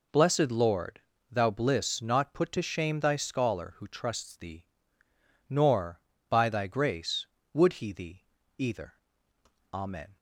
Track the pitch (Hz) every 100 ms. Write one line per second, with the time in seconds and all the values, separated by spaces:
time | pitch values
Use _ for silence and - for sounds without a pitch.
0 | _ 143 170 - 143 113 117 98 - -
1 | _ _ _ 117 113 101 120 127 - -
2 | 113 123 139 - 170 - 165 - 156 156
3 | 147 147 - - 123 95 85 - 104 -
4 | 120 113 - - 87 82 _ _ _ _
5 | _ _ _ _ _ 135 151 113 85 85
6 | _ _ _ 120 117 107 98 123 143 85
7 | - - - _ _ 139 180 - 110 90
8 | 87 90 _ _ _ - 127 101 76 _
9 | _ _ _ _ _ _ _ 95 98 87
10 | 71 _